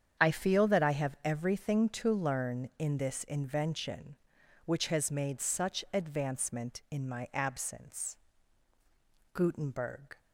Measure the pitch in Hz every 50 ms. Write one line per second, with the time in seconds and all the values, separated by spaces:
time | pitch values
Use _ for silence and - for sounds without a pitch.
0 | _ _ _ _ 160 160 156 - - 190 190 196 214 208 208 175 151 147 147 143
1 | 156 139 - _ - 151 156 151 165 185 202 190 - - 214 214 226 220 - -
2 | - 226 220 202 175 147 135 131 127 123 123 123 127 - _ - 156 147 147 135
3 | 139 131 - - - - 147 147 139 127 139 147 151 160 156 - - - 90 80
4 | - 143 147 _ _ _ _ _ - _ - - _ - 165 160 - - 170 156
5 | 139 - 147 143 143 139 135 123 - - - - 180 190 - - - - - 202
6 | 170 156 147 151 139 135 131 - - - - 123 117 123 - - _ _ 151 143
7 | 131 131 123 120 123 - - 143 139 135 127 - - - - - 123 - - -
8 | - - - _ _ _ _ _ _ _ _ _ _ _ _ _ _ _ _ _
9 | _ _ _ _ _ _ _ - 175 175 - - 151 139 - 139 123 120 120 -
10 | 139 - - _ _ _